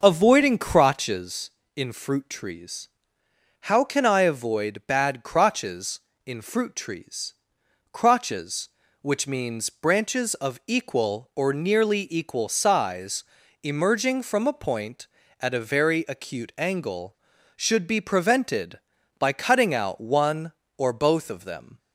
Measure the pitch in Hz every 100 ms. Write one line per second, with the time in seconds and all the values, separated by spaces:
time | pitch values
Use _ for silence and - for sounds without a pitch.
0 | 202 160 220 277 285 226 - 170 135 139
1 | - 95 90 - - _ _ - 127 110
2 | - 139 - - 101 85 87 - - _
3 | _ _ _ _ _ _ - 233 269 285
4 | 247 196 180 135 117 110 107 104 - 135
5 | 139 127 - 160 208 - 101 87 98 -
6 | _ _ - 117 - 233 247 - - 90
7 | - - - _ _ _ _ _ _ -
8 | 233 240 - 101 82 - - _ _ _
9 | 143 143 139 131 123 113 - _ 156 196
10 | 220 254 233 - 139 123 - 240 - 127
11 | 107 107 127 - 139 143 175 214 214 208
12 | 180 165 156 127 107 - 208 180 101 90
13 | 95 - - _ _ _ 147 143 185 226
14 | 254 262 240 208 254 - - 113 107 120
15 | - _ _ _ 127 123 113 139 156 165
16 | 160 135 - 131 117 - 170 185 123 90
17 | 92 _ _ _ _ - - 226 170 220
18 | - 190 175 262 - 113 87 - _ _
19 | _ _ 135 139 - 254 220 127 98 -
20 | 110 143 147 156 165 _ _ - 127 117
21 | 147 160 - 95 98 78 62 - _